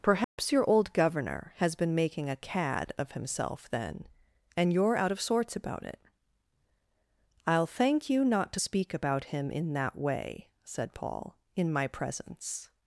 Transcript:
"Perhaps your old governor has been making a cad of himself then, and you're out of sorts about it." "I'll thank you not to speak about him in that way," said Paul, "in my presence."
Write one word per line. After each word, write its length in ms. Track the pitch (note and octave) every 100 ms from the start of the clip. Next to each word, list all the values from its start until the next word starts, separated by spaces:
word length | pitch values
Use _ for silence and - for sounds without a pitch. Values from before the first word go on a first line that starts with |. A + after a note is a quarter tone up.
"Perhaps 500 | - G3 A3+ - -
your 160 | C#4 -
old 240 | A3 G#3
governor 600 | - E3 E3 G2+ C#2 - -
has 180 | F3
been 180 | E3 E3+
making 360 | E3 D#3+ - C#3+
a 60 |
cad 580 | C3+ - F#3+ D3 A2 - -
of 140 | C#3
himself 580 | - C3 - - C3 -
then, 380 | A#2+ G2 - - - _ _ _ -
and 160 | F3
you're 240 | F3 G#3 A#3
out 140 | F#3+
of 100 | G3
sorts 340 | - A#3 A#3
about 280 | - - -
it." 180 | - - _ _ _ _ _ _ _ _ _ _ _ _ _ _
"I'll 220 | - E3 E3
thank 420 | - B3+ D4+ -
you 160 | C4
not 260 | C4+ G#3 -
to 60 | F#3
speak 380 | - G3 F#3
about 300 | D#3 C#3+ C3+
him 260 | - D3 C#3
in 220 | C#3+ E3
that 220 | C#3+ C3 -
way," 540 | C#3+ C3 - - - _
said 300 | - - A#2
Paul, 420 | - - - - _ _ -
"in 160 | E3+
my 160 | D3 C3+
presence." 800 | - B2+ - - - - - - _